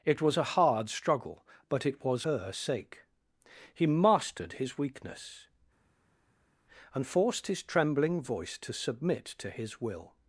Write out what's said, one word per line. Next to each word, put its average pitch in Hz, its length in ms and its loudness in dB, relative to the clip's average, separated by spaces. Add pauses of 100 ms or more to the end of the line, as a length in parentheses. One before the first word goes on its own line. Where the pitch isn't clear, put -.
It 151 180 2
was 156 140 4
a 156 220 0
hard 117 320 4
struggle, - 560 -2 (240)
but 139 160 0
it 139 180 0
was 123 220 0
her 101 260 -2
sake: - 520 -6 (680)
he 170 140 2
mastered 175 680 4
his 131 260 -6
weakness, - 680 -8 (1500)
and 135 120 -2
forced - 420 0
his 190 140 -2
trembling 156 600 2
voice 98 340 -6
to - 160 -10
submit 131 540 -2 (100)
to 98 140 -8
his 113 280 -8
will. 95 360 -8 (140)